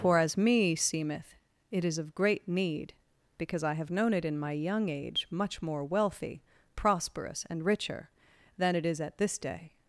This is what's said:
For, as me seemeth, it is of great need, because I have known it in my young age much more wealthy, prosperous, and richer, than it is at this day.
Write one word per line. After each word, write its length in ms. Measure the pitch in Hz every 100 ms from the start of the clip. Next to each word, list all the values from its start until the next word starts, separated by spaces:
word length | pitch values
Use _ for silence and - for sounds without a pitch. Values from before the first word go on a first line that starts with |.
For, 160 | 180 170
as 180 | 160
me 400 | - 220 240 185
seemeth, 600 | 160 - 160 151 147 - - _ _ _
it 160 | 185
is 140 | 170 160
of 160 | 156
great 320 | - 202 208 -
need, 460 | 180 185 151 - _ _ _ _ -
because 260 | 160 170
I 120 | 156
have 160 | 156 156
known 240 | 180 233
it 100 | 190
in 100 | 160
my 160 | 147 147
young 380 | 147 160 214 202
age 380 | 143 131 - -
much 320 | 170 202 -
more 240 | 160 151
wealthy, 560 | 143 190 208 - - - _ _ _
prosperous, 720 | - 214 180 - - - - -
and 160 | 165 165
richer, 440 | 208 - - - _ _ _ _ -
than 180 | 180 175
it 100 | 165
is 160 | 156
at 160 | 151 -
this 200 | 202 -
day. 360 | 139 156 160 _